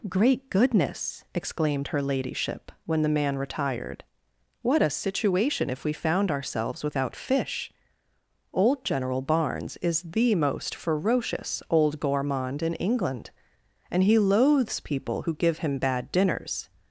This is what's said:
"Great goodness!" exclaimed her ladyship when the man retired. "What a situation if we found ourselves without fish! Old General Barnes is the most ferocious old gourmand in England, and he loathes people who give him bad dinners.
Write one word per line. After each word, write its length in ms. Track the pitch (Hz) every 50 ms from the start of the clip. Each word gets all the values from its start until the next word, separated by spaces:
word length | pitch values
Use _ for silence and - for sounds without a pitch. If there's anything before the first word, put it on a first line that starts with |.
| - 185
"Great 400 | - 185 208 262 262 - _ _
goodness!" 720 | - 185 240 262 247 196 147 - - - - - - - - _ _
exclaimed 540 | 175 - - - - 160 151 147 139 143 -
her 120 | - 143
ladyship 720 | 139 139 139 135 127 127 - - - - - - _ - - _ _
when 180 | - 160 156 151
the 60 | 151
man 280 | 151 151 147 143 139
retired. 680 | 135 139 139 - - 143 139 127 - - 64 - - - _ _ _ _ _ _ _ _ _ _ _ -
"What 180 | 226 285 311
a 80 | 196 151
situation 800 | - - - 190 196 - - 202 180 185 226 294 - - 160 -
if 140 | 131 - -
we 100 | 151 151
found 380 | - - 160 165 190 202 185
ourselves 520 | 151 139 135 - - 117 113 120 127 - -
without 320 | 151 - 139 135 - -
fish! 560 | - - - 254 269 180 - - - - - _ _ _ _ _ _ _ _ _ _ _ _ _ _ _ _
Old 320 | - - 190 240 285 269 _
General 380 | - 170 135 127 127 127 131
Barnes 560 | 135 - 160 165 156 127 87 80 87 - -
is 240 | - - 170 165 -
the 340 | - 165 165 214 240 240 214
most 380 | 170 151 139 - - - - -
ferocious 840 | - - 175 156 151 165 214 247 254 226 - - - - - - - - _
old 300 | 170 160 151 151 147 147
gourmand 640 | - 139 139 139 139 143 139 131 131 127 135 147 160
in 100 | 165 170
England, 540 | - 170 190 247 233 202 131 131 123 - - _ _ _ _ _ _ _ _ _ _ _ _
and 140 | 170 180 190
he 140 | 196 220
loathes 600 | 226 208 190 196 214 254 294 302 277 240 - - -
people 440 | _ - - 139 - - 107 -
who 140 | - 170 156
give 240 | - - 165 160 -
him 200 | - 151 139 131
bad 320 | 135 135 131 123 123 -
dinners. 580 | - 175 196 185 127 - - - - - - _ _ _ _ _